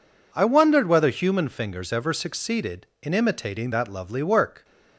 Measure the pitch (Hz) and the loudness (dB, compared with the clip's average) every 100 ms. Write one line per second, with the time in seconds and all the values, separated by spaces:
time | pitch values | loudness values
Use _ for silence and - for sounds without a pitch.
0 | _ _ _ - 214 285 311 294 180 165 | _ _ _ 0 4 6 6 4 4 4
1 | 151 - 180 190 143 - 110 90 90 117 | 4 2 0 0 -2 -4 -6 -6 -4 -4
2 | 139 160 165 - - 226 110 87 _ _ | -2 -4 -6 -8 -4 -4 -4 -8 _ _
3 | 143 190 233 - 104 98 123 117 117 98 | -4 0 0 -2 -6 -4 -2 -2 -2 -6
4 | 90 123 156 214 143 - _ _ _ | -6 -6 0 0 0 -8 _ _ _